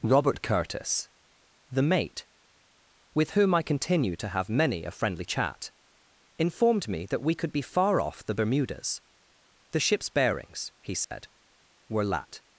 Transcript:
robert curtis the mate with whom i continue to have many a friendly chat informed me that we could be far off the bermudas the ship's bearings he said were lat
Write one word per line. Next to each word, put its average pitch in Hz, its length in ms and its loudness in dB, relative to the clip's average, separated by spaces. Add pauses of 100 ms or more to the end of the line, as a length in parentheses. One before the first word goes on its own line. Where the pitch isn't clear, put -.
robert 131 380 4
curtis - 680 -2 (600)
the 127 140 0
mate 151 420 0 (880)
with 156 180 2
whom 196 220 4
i 170 80 4
continue 143 540 0
to 101 140 -6
have 92 200 -2
many 113 340 0
a 82 60 -4
friendly 87 360 -2
chat - 480 -4 (680)
informed 208 500 2
me 90 220 -4
that 131 120 -2
we 156 120 2
could 160 180 -4
be 147 80 0
far 185 400 2
off - 260 -4
the 107 80 -2
bermudas 110 680 -2 (680)
the 156 80 0
ship's - 280 0
bearings - 720 -2
he - 140 -8
said - 340 -6 (600)
were 107 160 0
lat 87 340 -4 (200)